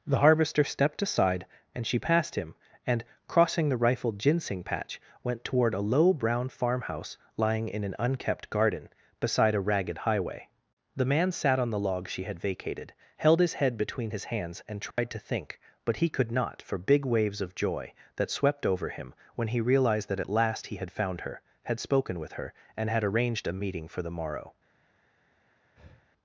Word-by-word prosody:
The 140 Hz, -3 st, +2 dB
Harvester 155 Hz, 0 st, +7 dB
stepped 145 Hz, +6 st, 0 dB
aside 95 Hz, -, +2 dB, 0.3 s
and 120 Hz, -, -4 dB
she 120 Hz, -, +1 dB
passed 165 Hz, +2 st, +2 dB
him 80 Hz, -, -4 dB, 0.3 s
and 120 Hz, -2 st, +1 dB, 0.2 s
crossing 170 Hz, -2 st, +4 dB
the 130 Hz, -, +2 dB
rifled 120 Hz, -2 st, +2 dB
ginseng 140 Hz, -, +1 dB
patch -, -, -5 dB, 0.2 s
went 120 Hz, -1 st, -3 dB
toward 120 Hz, -4 st, +2 dB
a 100 Hz, +1 st, -1 dB
low 155 Hz, -, +6 dB
brown 120 Hz, -4 st, 0 dB
farmhouse 125 Hz, -1 st, -3 dB, 0.2 s
lying 110 Hz, 0 st, +1 dB
in 105 Hz, 0 st, -4 dB
an 100 Hz, -1 st, -4 dB
unkept 125 Hz, +2 st, -1 dB
garden, -, -, +1 dB, 0.3 s
beside 110 Hz, -1 st, +3 dB
a 105 Hz, -, +2 dB
ragged 95 Hz, -4 st, 0 dB
highway. 105 Hz, -5 st, -1 dB, 0.5 s
The 130 Hz, -, +1 dB
man 160 Hz, +8 st, +3 dB
sat 135 Hz, -6 st, +2 dB
on 125 Hz, -2 st, +1 dB
the 105 Hz, -2 st, -1 dB
log 95 Hz, -2 st, -2 dB
she 95 Hz, -, -4 dB
had 85 Hz, -, -7 dB
vacated, 95 Hz, 0 st, -5 dB, 0.2 s
held 160 Hz, +3 st, +6 dB
his 175 Hz, -2 st, +3 dB
head 130 Hz, -4 st, +1 dB
between 110 Hz, +1 st, -3 dB
his 105 Hz, -2 st, -5 dB
hands 90 Hz, -6 st, -5 dB
and 105 Hz, -1 st, -7 dB
tried 120 Hz, -1 st, -2 dB
to 110 Hz, -, -6 dB
think, 100 Hz, -, -5 dB, 0.3 s
but 115 Hz, -, +1 dB
he 170 Hz, -1 st, +2 dB
could 125 Hz, -5 st, 0 dB
not 125 Hz, +1 st, -1 dB
for -, -, -5 dB
big 140 Hz, +10 st, +3 dB
waves 105 Hz, -4 st, +1 dB
of 95 Hz, -1 st, -5 dB
joy -, -, -3 dB, 0.2 s
that -, -, -1 dB
swept 145 Hz, 0 st, +2 dB
over 95 Hz, -1 st, 0 dB
him 65 Hz, -, -10 dB, 0.2 s
when 115 Hz, -2 st, -2 dB
he 120 Hz, +1 st, 0 dB
realized 115 Hz, -4 st, +3 dB
that 100 Hz, -1 st, -2 dB
at -, -, -3 dB
last 110 Hz, +1 st, +1 dB
he -, -, -7 dB
had 95 Hz, -2 st, -7 dB
found 95 Hz, -3 st, -3 dB
her, -, -, -8 dB, 0.2 s
had -, -, -2 dB
spoken 135 Hz, -10 st, 0 dB
with 80 Hz, -, -9 dB
her, -, -, -7 dB, 0.2 s
and 110 Hz, 0 st, -2 dB
had 115 Hz, -2 st, +1 dB
arranged 115 Hz, +2 st, +1 dB
a -, -, -1 dB
meeting 95 Hz, -4 st, -5 dB
for 90 Hz, +2 st, -6 dB
the 85 Hz, -, -6 dB
morrow. 80 Hz, -3 st, -6 dB
115 Hz, 190 wpm, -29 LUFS, 100-130 Hz, 0.5 s, Harvester